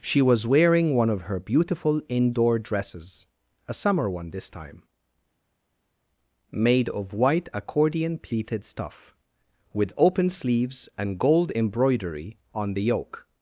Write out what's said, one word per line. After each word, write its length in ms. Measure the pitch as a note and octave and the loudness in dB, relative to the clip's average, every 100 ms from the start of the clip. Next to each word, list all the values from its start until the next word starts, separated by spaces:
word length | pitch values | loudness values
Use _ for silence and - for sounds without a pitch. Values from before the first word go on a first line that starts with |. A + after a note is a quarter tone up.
She 180 | - C#3+ | 0 2
was 260 | B2+ A#2+ A2+ | 4 4 4
wearing 480 | C#3 E3+ E3+ E3 | 4 4 4 2
one 160 | B2+ A2+ | 2 2
of 120 | G#2 | 0
her 160 | F2 F#2+ | -4 -6
beautiful 600 | - C3 E3+ E3+ D#3 D3+ - | 0 0 0 0 0 -2 -2
indoor 480 | B2 B2 A#2+ A#2 A#2 | 0 0 2 2 2
dresses, 720 | A2 G2+ - F2+ F2 - - _ _ _ - | -2 -4 -4 -12 -14 -16 -18 _ _ _ -8
a 60 | |
summer 360 | - G3+ F#3 A2 | -2 0 0 0
one 220 | F2 E2+ | -4 -8
this 180 | F#2+ - | -8 -8
time, 320 | F2 D2+ F2 _ _ _ _ _ _ _ _ _ _ _ _ _ _ _ _ _ | -10 -14 -18 _ _ _ _ _ _ _ _ _ _ _ _ _ _ _ _ _
made 360 | F#2 A2+ B2+ A#2 | 0 2 4 2
of 220 | G2+ G2 | -4 -6
white 360 | G#2+ B2+ E3 - | 0 2 2 -2
accordion 640 | G#2 - D3+ D3+ D#3+ E3 D#3+ | -10 -4 0 0 0 -4 -6
pleated 480 | - A2+ G#2+ A2 | -4 -6 -4 -6
stuff, 520 | - - D2+ - - _ _ _ _ _ _ | -6 -10 -10 -12 -20 _ _ _ _ _ _
with 180 | G#2 G#2 - | -2 -2 4
open 320 | F3 F3+ F3+ | 4 4 0
sleeves 580 | - B2 A#2+ B2+ C3+ - - | 0 0 0 0 -6 -10 -6
and 200 | G2+ F#2 | -4 0
gold 320 | C3 D#3+ F3 | 4 4 2
embroidery 840 | - A2+ G#2+ C3+ B2 F2+ D2+ E2+ - _ | 0 -2 2 2 2 -2 -8 -10 -16 _
on 220 | A2 G#2 | -6 -4
the 100 | G2 | -2
yoke. 440 | G#2+ G#2+ - - _ _ | 0 -2 -4 -16 _ _